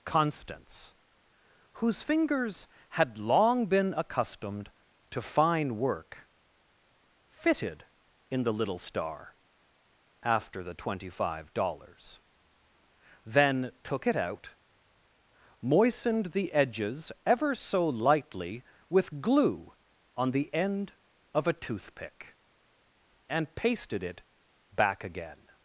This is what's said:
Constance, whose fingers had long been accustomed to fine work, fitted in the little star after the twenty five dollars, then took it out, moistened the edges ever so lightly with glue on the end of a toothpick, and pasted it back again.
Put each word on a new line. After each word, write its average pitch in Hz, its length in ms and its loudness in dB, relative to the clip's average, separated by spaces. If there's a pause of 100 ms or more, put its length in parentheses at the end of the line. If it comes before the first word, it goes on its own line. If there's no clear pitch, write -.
Constance, - 920 -2 (760)
whose 226 280 0
fingers 285 680 0 (240)
had 123 260 0
long 208 480 4
been 190 300 2
accustomed 104 760 -4 (380)
to 123 120 -6
fine 151 560 2
work, 107 520 -4 (960)
fitted - 580 -2 (460)
in 127 120 0
the 113 100 2
little 101 240 -2
star 80 600 -8 (880)
after 107 400 0
the 87 120 -8
twenty 95 460 -6
five 80 340 -4
dollars, 82 680 -4 (1040)
then 131 480 2 (100)
took - 240 -4
it 240 100 2
out, 95 340 -4 (1120)
moistened 220 640 2
the 190 260 -4
edges 131 580 0 (160)
ever 254 280 4
so 180 340 0
lightly 117 720 0 (280)
with 170 320 2
glue 160 500 2 (440)
on 127 160 2
the 139 220 -2
end 196 380 -2 (420)
of 151 140 2
a 165 60 0
toothpick, - 840 -10 (920)
and 156 260 -2
pasted 220 480 -2
it 87 180 -8 (520)
back 101 300 2
again. 82 420 -10 (180)